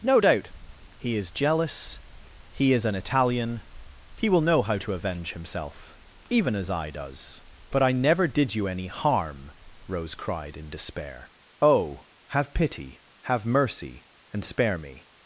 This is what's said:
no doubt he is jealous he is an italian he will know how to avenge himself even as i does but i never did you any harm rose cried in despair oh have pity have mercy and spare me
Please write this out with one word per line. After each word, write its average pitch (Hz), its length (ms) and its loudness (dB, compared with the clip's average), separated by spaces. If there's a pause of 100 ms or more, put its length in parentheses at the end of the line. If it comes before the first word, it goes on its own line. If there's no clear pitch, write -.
no 262 160 6
doubt 156 300 4 (480)
he 120 180 -2
is 101 140 0
jealous 160 680 0 (520)
he 135 220 4
is 113 120 2
an 107 100 2
italian 120 640 0 (560)
he 220 120 2
will 180 120 6
know 156 220 6
how 101 160 0
to 98 160 -2
avenge 87 400 -4
himself - 640 -8 (320)
even 180 260 2
as 95 140 -2
i 82 200 -2
does 71 520 -10 (280)
but 135 140 2
i 131 80 4
never 147 340 2
did 143 300 2
you 107 100 0
any 92 220 -4
harm 78 640 -2 (380)
rose 85 260 -4
cried 78 400 -6
in 78 140 -12
despair 73 640 -6 (300)
oh 92 420 2 (240)
have 139 240 -2
pity 71 480 -2 (220)
have 117 240 -2
mercy 117 580 0 (260)
and 104 140 -4
spare 107 320 2
me 71 300 -14 (180)